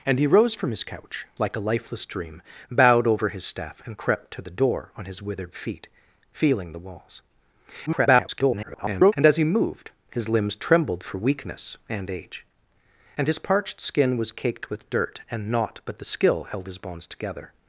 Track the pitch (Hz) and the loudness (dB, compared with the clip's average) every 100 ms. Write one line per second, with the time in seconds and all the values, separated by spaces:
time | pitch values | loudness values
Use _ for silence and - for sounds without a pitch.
0 | - 131 147 190 233 - 156 110 - 87 | 0 2 6 6 4 0 -4 -4 -6 -12
1 | - - - - 104 - 101 117 - 113 | -10 -12 -12 -4 -4 -2 -2 -2 -2 -10
2 | - 98 82 78 - - - 123 127 120 | -8 -8 -8 -12 -20 -20 -4 4 6 6
3 | 117 107 104 95 - - 78 - - 107 | 4 2 0 -4 -8 -6 -10 -12 -14 -6
4 | - 107 - - 90 90 131 87 - - | -2 -2 -4 -14 -12 0 0 0 -6 -14
5 | 95 90 101 95 87 - - 90 - _ | -12 -10 -8 -8 -10 -8 -8 -10 -14 _
6 | _ _ _ - 151 113 87 82 92 87 | _ _ _ 0 2 2 -2 -10 -12 -16
7 | _ - _ _ _ _ - - - 160 | _ -18 _ _ _ _ -20 -10 -6 2
8 | 127 127 - - 139 104 - - 107 95 | 6 4 4 0 2 2 -4 -6 -4 4
9 | 190 220 151 147 156 214 120 - - _ | 4 8 6 6 2 4 0 -2 -16 _
10 | _ 123 107 113 104 - - 170 127 90 | _ -4 2 2 2 -2 4 4 4 -4
11 | - 95 117 143 92 64 - - - 107 | -4 -2 0 -2 -6 -10 -12 -14 -8 -6
12 | 95 92 - - _ _ _ _ _ _ | -4 -8 -10 -18 _ _ _ _ _ _
13 | _ - 139 156 - 196 196 - - - | _ -2 -2 -2 0 0 0 -6 -2 2
14 | 131 123 113 - 123 - - 104 _ 117 | 2 2 -2 -2 -4 -4 -10 -10 _ -2
15 | 85 - - 113 104 117 107 - - - | -2 -6 -8 -6 -2 0 -2 -6 -12 -8
16 | - - 185 87 78 101 95 92 95 85 | -6 2 2 2 -4 -8 -8 -10 -10 -10
17 | - - 101 80 73 _ | -12 -8 -8 -8 -14 _